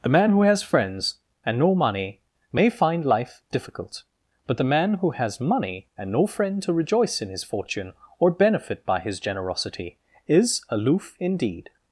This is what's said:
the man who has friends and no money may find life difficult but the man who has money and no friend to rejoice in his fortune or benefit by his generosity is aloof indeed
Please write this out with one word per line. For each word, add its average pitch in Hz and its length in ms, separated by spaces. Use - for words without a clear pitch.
the 131 60
man 185 220
who 202 140
has 202 200
friends 95 520
and 117 140
no 180 160
money 101 460
may 190 160
find 165 360
life 120 360
difficult - 520
but 127 100
the 139 60
man 160 320
who 180 160
has 117 300
money 120 460
and 98 140
no 135 140
friend 196 380
to - 80
rejoice 208 500
in 110 60
his 95 160
fortune 95 480
or 175 140
benefit 190 540
by 92 160
his 95 180
generosity 92 800
is 202 420
aloof 120 500
indeed 175 520